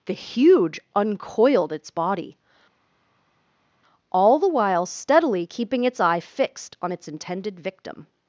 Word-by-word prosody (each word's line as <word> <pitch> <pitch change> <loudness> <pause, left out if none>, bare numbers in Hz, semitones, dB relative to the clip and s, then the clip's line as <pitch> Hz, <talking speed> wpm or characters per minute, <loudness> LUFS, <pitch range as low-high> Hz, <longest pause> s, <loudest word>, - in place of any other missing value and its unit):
The 185 - -5
huge 345 - +3 0.2
uncoiled 210 - +1
its 155 0 -10
body; 170 0 -4 1.7
all 210 +10 +5
the 390 -1 +1
while 195 -8 +1
steadily 225 - +1
keeping 240 +5 -4
its 250 -1 -1
eye 170 -2 +2
fixed 270 +10 -6
on 180 0 -4
its 175 - -10
intended 180 +6 -9
victim. 190 +2 -12
200 Hz, 125 wpm, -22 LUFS, 175-250 Hz, 1.7 s, all